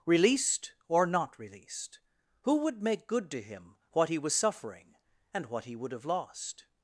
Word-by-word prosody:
Released 245 - +5
or 170 +2 +6
not 175 -2 0
released, 110 - -11 0.4
who 280 +4 +4
would 300 -8 -1
make 220 0 -1
good 230 -5 -1
to 130 -3 -5
him 100 -3 -16 0.2
what 165 0 +3
he 165 -1 0
was 155 0 +1
suffering 215 +2 0 0.4
and - - -4
what 115 -1 -6
he 120 -1 -11
would 130 +3 -7
have 130 +2 -9
lost? 175 +1 -4
170 Hz, 175 wpm, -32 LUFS, -, 0.4 s, or